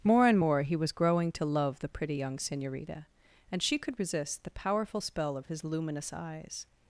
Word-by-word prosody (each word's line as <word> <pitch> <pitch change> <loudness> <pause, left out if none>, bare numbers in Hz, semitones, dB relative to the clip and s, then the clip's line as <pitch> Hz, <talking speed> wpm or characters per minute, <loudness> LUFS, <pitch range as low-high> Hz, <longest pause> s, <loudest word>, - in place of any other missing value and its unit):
More 235 +4 +9
and 225 -5 +8
more 150 -5 +4
he 160 +4 0
was 160 -2 +1
growing 170 0 +3
to 160 - -2
love 145 -2 +1
the 145 - -6
pretty 150 0 -4
young 135 -1 -3
señorita, 140 +1 -5 0.5
and 180 -1 -2
she 295 - +4
could 295 -4 -7
resist 165 -7 -2
the - - -10
powerful 210 +2 -1
spell 150 -7 -2
of 130 - -10
his 160 -1 -7
luminous 155 -2 -3
eyes. 165 +2 -9
160 Hz, 200 wpm, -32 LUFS, 145-180 Hz, 0.5 s, More